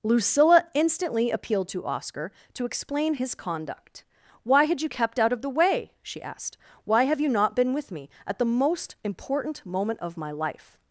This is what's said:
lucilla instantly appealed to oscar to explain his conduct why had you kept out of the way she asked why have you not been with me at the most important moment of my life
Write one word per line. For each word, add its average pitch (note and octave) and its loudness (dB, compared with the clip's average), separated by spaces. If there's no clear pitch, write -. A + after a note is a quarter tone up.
lucilla D4 6
instantly C#4+ 0
appealed G3 -2
to F3 -8
oscar C#3+ -6
to B3 -6
explain D4 -4
his B3 -6
conduct - -8
why C#4 6
had D4 0
you D4+ -4
kept B3 -2
out A3+ 4
of A#3 -2
the C#4 -4
way D#4 0
she - -12
asked - -12
why A3 4
have C4+ 0
you D4+ 2
not G#3+ 2
been B3+ 2
with C#4+ -6
me D3+ -10
at - -6
the A#3+ 2
most C4+ 0
important C#4 -6
moment F#3+ -2
of E3+ -8
my D3+ -6
life D3+ -6